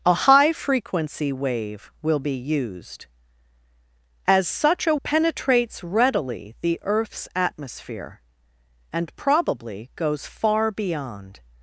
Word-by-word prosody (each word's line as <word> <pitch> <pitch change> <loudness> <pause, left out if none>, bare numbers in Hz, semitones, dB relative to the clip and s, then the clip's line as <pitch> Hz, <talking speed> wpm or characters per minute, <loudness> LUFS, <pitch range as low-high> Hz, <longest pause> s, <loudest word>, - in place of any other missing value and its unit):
A 180 0 +5
high 275 - +8
frequency 175 - -2
wave 120 -6 -4
will 155 0 +1
be 145 -1 -3
used, 125 - -5 1.2
as 190 -2 +5
such 325 - +1
a 315 - +5
penetrates 275 -8 +1
readily 170 - 0
the 170 0 0
earth's 215 +2 -2
atmosphere 165 -8 -5 0.7
and 170 -1 -4
probably 120 - -1
goes 150 -3 -2
far 220 0 0
beyond. 135 - -6
170 Hz, 105 wpm, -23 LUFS, -, 1.2 s, high